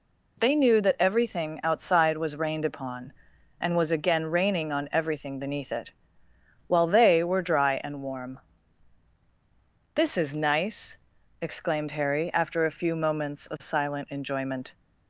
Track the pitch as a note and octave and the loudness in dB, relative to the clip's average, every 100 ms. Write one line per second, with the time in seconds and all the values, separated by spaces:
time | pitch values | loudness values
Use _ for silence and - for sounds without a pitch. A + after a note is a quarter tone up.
0 | _ _ _ _ A#3 D4+ C4 A3 G3 - | _ _ _ _ 2 4 4 6 4 2
1 | F#3+ A3 A#3 F3 D#3 D#3 E3 D#3+ - F3 | 2 2 -2 -2 -6 -4 -2 -2 2 4
2 | D#3+ D#3 D#3 C#3+ D#3 D#3 D3+ - C3 B2 | 4 2 -4 -2 -2 0 -4 -4 -8 -8
3 | C3 - - - _ _ F3 E3+ D#3+ D#3+ | -12 -18 -20 -20 _ _ 0 0 2 0
4 | F3 D#3+ D#3+ E3+ G3 F#3 D#3 C#3+ C#3+ D#3+ | 0 0 0 0 0 0 -2 -4 -2 -2
5 | D#3+ D3+ C#3 C3+ C#3 C#3+ C3 A#2 A2 _ | -2 -6 -6 -8 -4 -6 -4 -6 -8 _
6 | _ _ - _ _ _ _ F3 E3+ G3+ | _ _ -20 _ _ _ _ 2 4 6
7 | A3+ E3 F3 F#3 E3+ D3+ C#3 C3+ C#3+ C#3+ | 6 6 2 0 2 2 2 0 -6 -8
8 | C3+ C3 B2+ C3+ _ _ _ _ _ _ | -8 -8 -10 -14 _ _ _ _ _ _
9 | _ _ _ _ _ _ _ _ _ - | _ _ _ _ _ _ _ _ _ 0
10 | D#4 - D3 D3+ D3+ D3 G3+ - - - | 2 2 -2 0 0 2 0 -4 -6 -8
11 | _ _ _ _ B2 - - D3+ D3+ D3 | _ _ _ _ -8 -4 -2 -2 -2 -2
12 | C#3+ D3 E3 E3 D#3+ E3 D#3+ - E3+ E3 | -2 0 0 0 0 0 0 0 -2 0
13 | D#3+ D#3 D3 D3 - - - D#3 C#3+ C#3+ | 0 0 -4 -4 -6 -4 0 0 0 -4
14 | C#3+ C#3 C#3 C#3 C3+ C3 C3 - _ _ | -6 -8 -4 -4 -4 -6 -8 -12 _ _